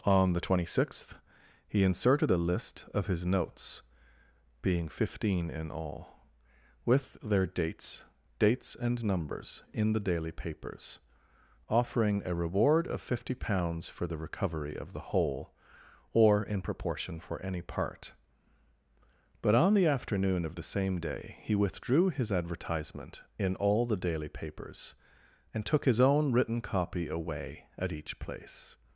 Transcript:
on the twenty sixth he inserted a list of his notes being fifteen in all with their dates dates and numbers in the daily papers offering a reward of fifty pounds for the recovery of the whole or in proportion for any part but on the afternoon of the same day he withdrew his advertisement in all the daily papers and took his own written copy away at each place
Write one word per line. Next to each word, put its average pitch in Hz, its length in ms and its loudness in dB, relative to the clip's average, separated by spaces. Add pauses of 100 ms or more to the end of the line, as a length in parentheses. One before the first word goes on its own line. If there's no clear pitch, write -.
on 95 300 4
the 87 80 0
twenty 92 420 2
sixth - 360 -6 (480)
he 101 160 2
inserted 123 480 4
a 85 160 4
list - 440 -2
of 101 140 0
his 87 180 -2
notes - 600 -2 (800)
being 85 260 2
fifteen 95 640 -2
in 80 180 -6
all - 560 -10 (600)
with 131 360 2
their 101 240 4
dates - 600 -4 (340)
dates 110 340 2
and 120 300 -2
numbers 87 580 -4 (120)
in 107 200 2
the 110 60 0
daily 85 320 0
papers - 680 -8 (680)
offering 110 560 2
a 90 80 0
reward 101 540 2
of - 120 -4
fifty - 360 -4
pounds 85 540 -2
for - 180 -4
the 80 100 -4
recovery 78 580 -4
of 87 180 -8
the - 180 -8
whole 76 420 0 (600)
or 107 300 6
in 101 200 -2
proportion 85 560 -4
for 80 240 -8
any 92 180 -4
part - 540 -6 (1200)
but 107 140 4
on 170 220 6
the 196 100 6
afternoon 95 600 2
of 78 100 -6
the 78 80 -6
same 95 360 0
day 73 420 -6
he - 120 -2
withdrew 117 560 2
his 120 220 -2
advertisement 85 920 -4 (160)
in 95 200 0
all 104 280 2
the 117 120 0
daily 80 320 -2
papers - 680 -10 (580)
and 107 100 -2
took - 220 0
his 113 140 4
own 143 320 4
written 117 280 2
copy 87 480 -2
away 76 600 -6 (100)
at 92 160 -2
each - 240 -8
place - 600 -10 (180)